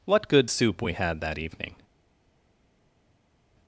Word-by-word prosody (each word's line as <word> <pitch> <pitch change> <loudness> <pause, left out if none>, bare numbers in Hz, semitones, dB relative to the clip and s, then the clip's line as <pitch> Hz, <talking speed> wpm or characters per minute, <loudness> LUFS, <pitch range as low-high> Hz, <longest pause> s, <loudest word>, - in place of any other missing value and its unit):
What 210 +3 +2
good 135 -5 +6
soup 115 -5 +1
we 85 - -2
had 85 -3 -3
that 80 -1 -5
evening! 80 0 -9
90 Hz, 115 wpm, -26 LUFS, 80-125 Hz, -, good